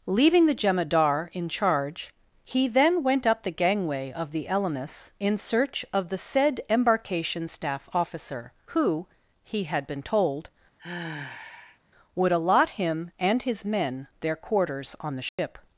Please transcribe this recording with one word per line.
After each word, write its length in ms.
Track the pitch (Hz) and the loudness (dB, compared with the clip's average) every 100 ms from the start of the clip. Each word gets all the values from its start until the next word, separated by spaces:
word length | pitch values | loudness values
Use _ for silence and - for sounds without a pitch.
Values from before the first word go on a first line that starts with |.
| - | 0
Leaving 400 | 196 302 349 320 | 4 6 6 6
the 80 | |
Jemadar 720 | 247 208 185 156 165 151 143 170 | 4 2 2 2 4 4 2 -2
in 160 | 175 170 | -6 -6
charge, 640 | - 196 147 139 170 - _ _ _ | 0 2 2 0 -8 -16 _ _ _
he 240 | - 262 262 | -4 0 2
then 360 | 233 311 359 | 4 4 4
went 240 | 262 269 233 | 2 2 2
up 160 | 226 | 0
the 80 | 190 | -2
gangway 600 | 160 180 208 170 135 135 | 0 2 2 0 -2 -4
of 200 | 156 151 | -6 -4
the 160 | 156 147 | -4 -2
Elymas 640 | 196 190 139 143 - - _ | 0 0 -2 -6 -10 -14 _
in 180 | 202 208 | -2 0
search 480 | - 226 269 - - | 0 0 0 -4 -4
of 140 | 196 175 | -4 -2
the 100 | 190 | -6
said 420 | - 269 285 254 - | -2 2 2 0 0
Embarkation 760 | 233 240 220 - 170 160 170 165 | 2 4 2 0 -4 -4 -4 -6
Staff 400 | - 156 139 - | -6 -6 -6 -2
Officer, 640 | 175 170 160 - 131 117 _ - | -2 -2 -6 -10 -10 -10 _ -4
who, 400 | 320 262 156 185 _ _ _ | 0 2 0 -6 _ _ _
he 200 | - 214 | -8 -6
had 220 | 160 156 139 | -2 -4 -4
been 160 | 143 | -8
told, 460 | - 214 175 139 - _ _ _ 170 175 165 151 143 - - - - _ _ _ _ | 0 2 2 -2 -10 _ _ _ -12 -10 -8 -8 -10 -14 -16 -18 -20 _ _ _ _
would 200 | - 185 | 0 2
allot 360 | 170 165 220 320 | 2 4 4 4
him 400 | - 170 160 175 - | 0 -2 -2 -6 -2
and 260 | 185 247 | 0 0
his 200 | 262 214 | 0 -4
men 420 | 202 214 143 131 139 _ | -2 -2 -2 -4 -12 _
their 160 | 160 160 | -4 -4
quarters 600 | - 214 165 139 131 - | 0 0 0 -4 -8 -10
on 160 | 156 131 | -8 -6
the 60 | |
ship. 360 | - - 156 - _ | -6 -6 -6 -8 _